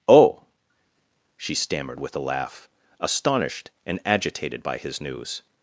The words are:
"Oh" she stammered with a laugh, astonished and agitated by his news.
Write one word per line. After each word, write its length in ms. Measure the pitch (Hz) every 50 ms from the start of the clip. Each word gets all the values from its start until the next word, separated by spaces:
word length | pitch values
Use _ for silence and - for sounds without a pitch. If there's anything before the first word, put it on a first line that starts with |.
| _
"Oh" 360 | - 120 151 131 69 - - _ _ _ _ _ _ _ _ _ _ _ _ _ _ _ _ _ _ _
she 160 | _ - - 78
stammered 460 | - - - - 76 69 65 60 58
with 160 | 67 65 -
a 40 | 73
laugh, 500 | 67 65 67 67 65 62 - - - _ _ _ _ _ _ _
astonished 720 | 80 - - - - 147 139 123 85 65 - - - - _ _ _
and 140 | - 87 92 -
agitated 600 | 101 107 101 - - - - - - 58 60 -
by 140 | 71 64
his 240 | 64 - 69 65 -
news. 420 | 76 69 64 60 60 - - - _ _ _ _